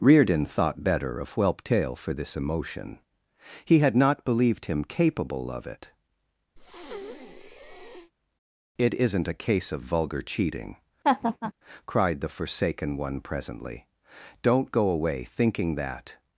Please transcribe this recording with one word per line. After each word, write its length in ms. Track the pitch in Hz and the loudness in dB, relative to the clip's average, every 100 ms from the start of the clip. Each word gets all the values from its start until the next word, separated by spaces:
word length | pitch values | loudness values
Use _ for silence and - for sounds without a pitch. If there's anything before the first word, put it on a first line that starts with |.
Reardon 460 | 123 151 107 82 71 | 10 8 8 4 0
thought 360 | - 82 - | 0 0 0
better 360 | 95 80 67 60 | 0 0 -2 -6
of 140 | 71 | -6
Whelpdale 680 | - 98 - - 113 71 64 | 0 0 0 0 0 0 -4
for 160 | - | -6
this 240 | 71 71 78 | -6 -6 -4
emotion; 640 | 71 82 71 - 50 55 _ _ _ _ - - | -2 -2 -4 -10 -12 -14 _ _ _ _ -20 -20
he 140 | - 160 | 4 4
had 160 | 147 113 | 6 6
not 260 | 139 147 | 4 2
believed 440 | - 117 123 107 - | 0 2 2 2 -2
him 180 | 76 | -4
capable 680 | 73 - 170 - 69 67 64 | -4 0 0 2 -4 -4 -6
of 160 | 62 60 | -8 -10
it. 240 | 55 - _ _ _ _ _ _ - - 349 294 220 392 - 262 - - - 587 359 381 480 - _ _ _ _ _ _ - | -14 -18 _ _ _ _ _ _ -20 -20 -18 -14 -12 -12 -14 -18 -18 -20 -20 -20 -18 -18 -18 -20 _ _ _ _ _ _ 0
'It 160 | 120 - | 0 2
isn't 320 | 123 95 82 | 2 2 -2
a 60 | 82 | -2
case 360 | - 98 - | 0 0 0
of 80 | 76 | -8
vulgar 420 | 64 82 78 71 | -2 -2 0 -4
cheating!' 560 | - - 87 - 50 - _ _ 294 262 233 - 220 _ - - - | -6 -2 -2 -2 -10 -14 _ _ 0 2 -2 -4 -10 _ -20 -20 -2
cried 340 | 117 131 76 | 0 2 0
the 80 | 76 | -6
forsaken 680 | - 80 - 87 - 76 69 | -6 -6 -2 -2 0 -4 -4
one 240 | 71 67 | -4 -6
presently. 640 | - 71 67 55 60 55 _ _ _ - - - | -4 -6 -6 -10 -12 -14 _ _ _ -20 -20 -2
'Don't 280 | 120 127 135 | 2 2 2
go 200 | 120 104 | 2 2
away 340 | 82 82 67 | 2 0 -2
thinking 500 | 62 - 117 - 85 73 | -8 0 0 2 -2 -2
that. 420 | 69 65 - - _ | -4 -6 -14 -20 _